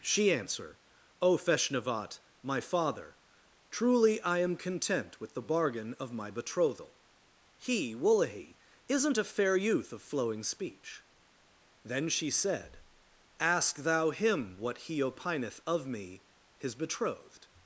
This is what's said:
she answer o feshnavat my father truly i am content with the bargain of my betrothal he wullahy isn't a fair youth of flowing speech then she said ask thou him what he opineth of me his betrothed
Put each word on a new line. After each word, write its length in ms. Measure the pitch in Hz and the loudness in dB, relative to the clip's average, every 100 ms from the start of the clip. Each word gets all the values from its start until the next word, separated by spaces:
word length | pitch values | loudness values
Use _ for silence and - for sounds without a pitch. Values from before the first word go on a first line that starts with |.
she 300 | - - 202 | 0 4 4
answer 480 | 143 92 - 82 - _ - - _ | 4 0 -6 -6 -16 _ -20 -20 _
o 160 | 180 170 | 4 4
feshnavat 800 | - 147 - 135 113 113 98 - _ _ | 4 2 2 -2 -2 -4 -6 -12 _ _
my 180 | 131 135 | -4 -4
father 580 | - 175 156 104 78 - _ _ _ _ _ | 0 0 0 -2 -12 -20 _ _ _ _ _
truly 500 | - 240 247 220 220 | 0 4 6 6 4
i 180 | 175 175 | 0 2
am 180 | 180 175 | 2 0
content 640 | 180 180 - 175 90 - | -4 -4 0 0 -2 -12
with 160 | 113 | -8
the 60 | - | -8
bargain 520 | 104 165 156 117 110 - | -2 0 2 -2 -8 -8
of 120 | 131 | -8
my 200 | 117 104 | -8 -6
betrothal 680 | 98 - - 160 - 78 - _ _ _ _ _ | -8 -6 2 2 0 -14 -20 _ _ _ _ _
he 380 | _ - 233 127 | _ -2 -2 -2
wullahy 640 | 113 180 214 143 101 - - - - - | 0 4 4 2 -2 -14 -20 -20 -20 -2
isn't 300 | 269 294 220 | 2 2 2
a 60 | |
fair 320 | 196 - 190 | 0 2 4
youth 380 | 190 208 175 - | 4 4 0 0
of 80 | 117 | -12
flowing 420 | - 143 117 110 | -4 -2 0 0
speech 600 | 107 - 190 - - - - _ _ _ _ _ _ _ | -4 -4 -8 -10 -18 -18 -20 _ _ _ _ _ _ _
then 260 | 113 127 160 | -4 -2 0
she 200 | - 151 | 0 0
said 500 | - 202 139 - - - - _ - _ - | 0 0 -2 -6 -18 -20 -20 _ -20 _ -2
ask 380 | 160 175 - - | 2 4 2 2
thou 320 | 143 160 160 | 0 2 2
him 480 | 135 220 185 101 92 | 2 0 0 -4 -6
what 220 | 120 120 | -6 -6
he 220 | - 156 | -6 -2
opineth 600 | 131 - 180 160 113 - | -2 -2 -4 -2 -4 -8
of 200 | - 170 | -2 -2
me 380 | 135 113 92 95 _ _ _ - | -2 -8 -10 -16 _ _ _ -8
his 180 | 135 | -8
betrothed 720 | 110 156 - 208 - - - - - | -4 -6 -2 -2 -4 -14 -20 -20 -20